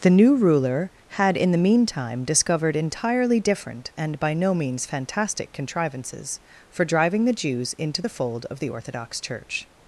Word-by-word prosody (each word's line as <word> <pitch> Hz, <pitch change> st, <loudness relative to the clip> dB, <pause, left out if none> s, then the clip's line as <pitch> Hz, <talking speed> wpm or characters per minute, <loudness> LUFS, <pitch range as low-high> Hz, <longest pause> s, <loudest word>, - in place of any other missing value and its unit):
The 185 Hz, -, +6 dB
new 215 Hz, +10 st, +8 dB
ruler 155 Hz, -, +3 dB, 0.2 s
had 195 Hz, -2 st, +2 dB
in 180 Hz, +1 st, +3 dB
the 170 Hz, -, +3 dB
meantime 170 Hz, -, +2 dB
discovered 160 Hz, +2 st, +3 dB
entirely 235 Hz, +10 st, +1 dB
different 200 Hz, -, -3 dB
and 155 Hz, -1 st, -5 dB
by 155 Hz, 0 st, 0 dB
no 185 Hz, +4 st, +1 dB
means 130 Hz, -7 st, -3 dB
fantastic 170 Hz, +10 st, -4 dB
contrivances 140 Hz, -2 st, -6 dB, 0.3 s
for 180 Hz, -, 0 dB
driving 170 Hz, +7 st, +2 dB
the 250 Hz, -, +3 dB
Jews 130 Hz, -, -3 dB
into 155 Hz, +1 st, -3 dB
the 235 Hz, -, -3 dB
fold 120 Hz, -, -5 dB
of 135 Hz, -, -11 dB
the 150 Hz, -, -3 dB
Orthodox 115 Hz, 0 st, -8 dB
Church. -, -, -7 dB
160 Hz, 165 wpm, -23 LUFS, 130-195 Hz, 0.3 s, new